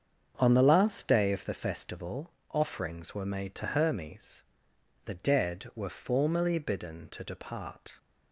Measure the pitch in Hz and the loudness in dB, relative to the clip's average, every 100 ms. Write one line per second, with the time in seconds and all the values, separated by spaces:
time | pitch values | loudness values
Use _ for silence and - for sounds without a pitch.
0 | _ _ _ - 123 123 135 170 214 - | _ _ _ 2 6 8 8 8 4 0
1 | - 117 101 98 - 95 104 90 - 87 | 2 4 4 0 -4 -4 -4 -6 -8 -8
2 | 87 117 165 _ _ 151 151 - 85 85 | -6 -6 -8 _ _ -2 -2 -2 -6 -6
3 | 82 104 98 98 95 - 98 143 160 110 | -8 -6 -4 -4 -6 -6 -2 2 2 0
4 | 78 98 - - _ _ _ _ _ _ | -8 -12 -16 -16 _ _ _ _ _ _
5 | - 92 143 139 87 90 - - 95 - | -12 -4 2 2 2 -4 -10 -6 -6 -6
6 | - 127 151 170 175 170 147 98 85 80 | -2 0 2 0 0 -2 -2 -4 -6 -10
7 | 80 - 92 92 - 113 80 - - - | -12 -12 -10 -10 -8 -8 -8 -10 -18 -18
8 | _ _ _ | _ _ _